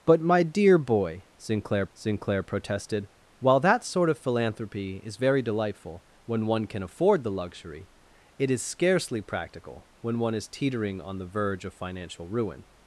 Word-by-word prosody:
"But 165 Hz, 0 st, +8 dB
my 175 Hz, +1 st, +6 dB
dear 190 Hz, +3 st, +7 dB
boy," 100 Hz, -, 0 dB
Sinclair 105 Hz, -2 st, -2 dB
Sinclair 105 Hz, -2 st, -2 dB
protested, 100 Hz, +3 st, -4 dB, 0.3 s
"while 130 Hz, +1 st, +6 dB
that 205 Hz, -, +5 dB
sort 175 Hz, -6 st, +2 dB
of 155 Hz, -, +2 dB
philanthropy 110 Hz, -5 st, -3 dB
is 105 Hz, +1 st, -12 dB
very 135 Hz, +2 st, +3 dB
delightful 110 Hz, -3 st, -4 dB, 0.2 s
when 115 Hz, -1 st, -2 dB
one 110 Hz, 0 st, +1 dB
can 105 Hz, -1 st, -7 dB
afford 180 Hz, -, +3 dB
the 110 Hz, -, -3 dB
luxury, 90 Hz, -2 st, -9 dB, 0.5 s
it 135 Hz, -1 st, +1 dB
is 125 Hz, -, +1 dB
scarcely 175 Hz, -, +1 dB
practical 95 Hz, -, -9 dB
when 115 Hz, 0 st, -3 dB
one 115 Hz, -1 st, 0 dB
is 105 Hz, -3 st, -5 dB
teetering 110 Hz, -9 st, -3 dB
on 95 Hz, 0 st, -10 dB
the 95 Hz, -, -9 dB
verge 100 Hz, 0 st, -3 dB
of 95 Hz, -, -9 dB
financial 90 Hz, -2 st, -10 dB
ruin. 110 Hz, -1 st, -4 dB
110 Hz, 165 wpm, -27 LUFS, 100-135 Hz, 0.5 s, But